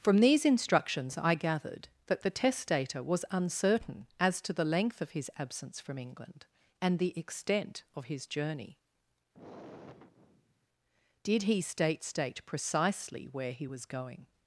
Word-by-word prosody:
From 205 -1 +7
these 280 +7 +8
instructions 165 - +3
I 165 0 +4
gathered 160 -1 -3 0.2
that - - 0
the 195 - +1
testator 165 - 0
was 175 +4 0
uncertain 190 +4 +1
as 185 0 +3
to 210 -3 -4
the 170 -1 0
length 190 +10 +1
of 165 - -5
his 150 -5 -5
absence 140 -5 -8
from 140 -2 -9
England 150 +6 -14 0.3
and 180 -1 +3
the 180 0 0
extent 200 +5 -3
of 145 -3 -9
his 140 -2 -7
journey." 150 -3 -5 2.4
"Did 215 0 +2
he 210 -3 +3
state 160 -2 0
state 145 -6 -4
precisely 155 +5 -1
where 130 -3 -6
he 135 +4 -8
was 130 -4 -9
going?" 130 0 -9
165 Hz, 140 wpm, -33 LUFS, 145-195 Hz, 2.4 s, these